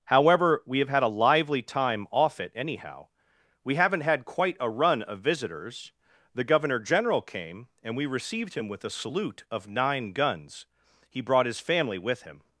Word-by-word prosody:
However, 165 +4 +6
we 130 +2 -1
have 140 -1 +1
had 140 -1 +3
a - - +5
lively 145 +6 +3
time 115 -5 -2
off 150 +4 +2
it, - - -7
anyhow. - - -8 0.6
We 135 +2 -2
haven't 180 +1 +3
had 150 -4 +1
quite 180 0 -1
a - - -1
run 110 0 +2
of 105 -1 -11
visitors. 95 - -4 0.4
The 125 - -3
Governor 150 -1 +2
General 105 - +2
came, 90 +9 -12 0.2
and 115 0 -7
we 140 +3 -2
received 180 - -5
him 110 - -5
with 100 -2 -11
a - - -6
salute - - -6
of 110 -3 -7
nine 125 -1 -1
guns. 75 -5 -3 0.4
He 130 - -7
brought 130 +1 +3
his 120 -2 -4
family 165 - 0
with 120 +7 -4
him. - - -19
130 Hz, 180 wpm, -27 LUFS, 110-155 Hz, 0.6 s, However